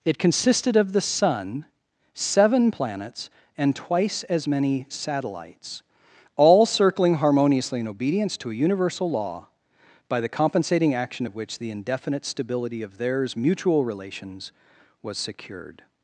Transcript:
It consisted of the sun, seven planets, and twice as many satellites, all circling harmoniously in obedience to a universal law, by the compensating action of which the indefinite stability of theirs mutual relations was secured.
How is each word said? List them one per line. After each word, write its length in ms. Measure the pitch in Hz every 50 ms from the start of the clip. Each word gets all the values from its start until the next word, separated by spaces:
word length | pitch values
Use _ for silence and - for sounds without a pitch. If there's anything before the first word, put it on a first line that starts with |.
| _
It 140 | 170 156
consisted 580 | - - 175 165 - - 247 240 - - 254 214
of 180 | 214 208 190 190
the 80 | 202
sun, 640 | - - - - 202 175 131 107 95 95 110 143 151 _ _ _ _ _ _ _ _ _ _
seven 580 | - - - - 196 202 214 247 254 233 226
planets, 640 | - - 139 113 101 98 101 117 - - - - _ _ _ _ _
and 180 | - 143 139 131
twice 480 | - - - 175 175 202 214 - - -
as 220 | - 175 160 143
many 400 | 147 143 139 139 139 135 131 127 _
satellites, 920 | - - - 151 147 139 127 107 98 87 82 85 76 _ - - - - _ _ _ _ _ _ _ - _ _ _
all 320 | - 147 160 180 202 226
circling 480 | - - - 202 190 180 - 180 175 170
harmoniously 680 | 143 147 147 143 139 143 143 139 131 123 - 131 120
in 60 | 113
obedience 500 | 110 101 101 123 139 165 208 214 185 - -
to 120 | - 123
a 40 | 110
universal 540 | 113 143 175 202 190 185 175 - - 190 175
law, 400 | 143 110 104 92 85 87 - _ _ _ _ _ _ _ _ _ _ _ _
by 140 | _ 127 120
the 80 | 117 113
compensating 640 | - - 156 156 - 180 156 - 175 170 165 151
action 320 | 131 123 123 - - - 135
of 120 | 113 95
which 220 | 113 110 - -
the 140 | - 120 113
indefinite 540 | 107 104 98 123 127 131 - 143 143 143 -
stability 560 | - - - 127 113 123 123 120 117 117 113
of 160 | 110 101 98
theirs 400 | 101 117 127 131 135 135 120 -
mutual 480 | 117 117 156 190 - - 190 165 151 131
relations 640 | 117 104 98 95 98 - - - 98 95 95 - - _ _ _ _ _ _ _ _ _ _
was 160 | - 110 101
secured. 680 | - - - 104 - - - 101 90 82 78 82 - _ _ _ _